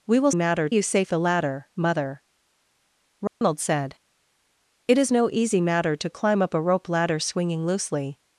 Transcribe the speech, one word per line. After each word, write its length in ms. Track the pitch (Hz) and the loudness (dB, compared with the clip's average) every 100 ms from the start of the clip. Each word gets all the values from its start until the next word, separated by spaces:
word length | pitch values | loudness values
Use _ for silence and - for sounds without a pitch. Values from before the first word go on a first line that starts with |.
| - | 2
"We 120 | 247 | 2
will 120 | 277 | 4
matter 340 | 175 170 170 151 | 2 2 0 2
you 80 | 220 | 2
safe 300 | 196 202 190 | 2 0 0
the 100 | 170 | 0
ladder, 520 | 175 175 151 135 - | 0 0 -2 -6 -10
mother," 480 | - 170 160 139 139 _ _ _ _ _ _ _ _ _ _ | -2 -2 0 -4 -10 _ _ _ _ _ _ _ _ _ _
Ronald 360 | 202 _ 208 156 | -10 _ -2 0
said. 380 | - 151 135 - _ _ _ _ _ _ _ _ - | -2 -2 -2 -12 _ _ _ _ _ _ _ _ 2
"It 120 | 254 | 2
is 120 | 269 | 4
no 200 | 240 233 | 2 2
easy 320 | 226 226 196 | 0 0 0
matter 340 | 170 170 165 151 | 2 0 0 -2
to 140 | 170 | -6
climb 320 | - 214 208 | -2 0 2
up 100 | 185 | 0
a 80 | 165 | 0
rope 300 | 170 180 - | 0 -2 0
ladder 280 | 170 170 156 | -2 0 -2
swinging 460 | - 185 175 160 | -4 -4 -2 -2
loosely." 560 | 165 196 - 147 139 143 _ | -2 -2 -2 -4 -6 -10 _